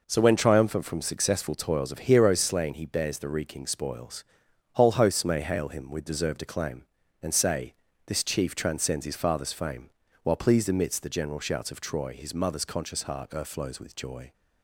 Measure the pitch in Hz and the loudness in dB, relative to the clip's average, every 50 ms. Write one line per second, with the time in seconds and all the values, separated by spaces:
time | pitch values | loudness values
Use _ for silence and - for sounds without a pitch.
0 | _ - - 117 113 117 113 107 - 117 107 107 110 104 - 98 80 - - 80 | _ 0 2 6 8 8 8 8 6 8 8 8 6 4 0 -4 -4 -4 -6 -6
1 | - - - - - - 101 92 - - 76 - - - 80 73 69 67 69 - | -4 -6 -4 -2 0 0 0 0 0 -6 -6 -4 -2 -2 0 0 0 -4 -8 -8
2 | - - 127 123 113 101 92 87 - - 95 90 82 73 67 76 80 69 - 82 | 4 6 8 8 8 8 6 4 2 0 0 0 -2 -2 -6 -8 -10 -6 -4 -2
3 | 80 76 71 - - 73 76 78 76 - - 67 67 - - - 73 69 60 60 | -2 -2 -4 -6 -6 -4 -4 -4 -4 -6 -10 -10 -6 -8 -6 -4 -4 -6 -6 -8
4 | 62 - - - - _ _ _ _ _ _ _ _ _ _ - 123 117 107 131 | -12 -14 -14 -16 -16 _ _ _ _ _ _ _ _ _ _ 6 6 6 8 6
5 | 117 101 - - - 87 82 76 - 82 90 87 73 69 - 67 65 67 71 78 | 4 4 4 2 0 0 0 0 -2 -2 -4 -4 -4 -6 -8 -10 -10 -8 -8 -8
6 | 73 80 78 76 82 78 76 - 80 - - 87 82 71 62 64 - _ _ _ | -6 -6 -4 -2 -2 -2 -2 -4 -10 -8 -4 -4 -4 -4 -6 -12 -18 _ _ _
7 | _ _ _ _ - 82 78 - - 92 80 67 62 62 _ _ _ _ _ _ | _ _ _ _ -8 -2 0 2 2 2 0 -2 -4 -10 _ _ _ _ _ _
8 | _ - 104 - - - - - 95 85 - - - 87 80 78 - - 82 73 | _ -6 -4 -4 -2 -2 0 0 0 0 -2 -2 -2 -2 -2 0 -2 -2 -2 -4
9 | 73 73 73 - - 87 80 73 69 - - - 82 78 65 62 67 - _ _ | -4 -8 -6 -2 0 0 0 0 -4 -8 -6 -6 -6 -6 -6 -10 -14 -20 _ _
10 | _ _ _ _ _ 80 82 - - 120 120 117 104 95 92 92 87 71 - - | _ _ _ _ _ 0 0 2 4 4 4 4 4 2 0 0 0 0 -2 -6
11 | - 73 - 85 78 73 73 73 - - 82 64 60 - - - - - - 78 | -6 -6 -4 -4 -4 -4 -6 -8 -4 -4 -4 -4 -4 -8 -12 -10 -10 -6 -4 -4
12 | 69 65 62 64 71 76 - 85 92 90 76 73 - - - 87 78 - - - | -4 -6 -8 -10 -12 -8 -4 -2 -2 -2 -2 -4 -8 -4 -4 -6 -6 -4 -8 -8
13 | - - 69 67 65 - - 78 73 - - 82 71 65 64 - - - - - | -6 -6 -6 -8 -8 -8 -8 -8 -8 -6 -6 -6 -6 -6 -8 -12 -14 -14 -12 -12
14 | - 65 64 62 64 67 _ _ _ _ _ _ | -10 -10 -10 -12 -14 -16 _ _ _ _ _ _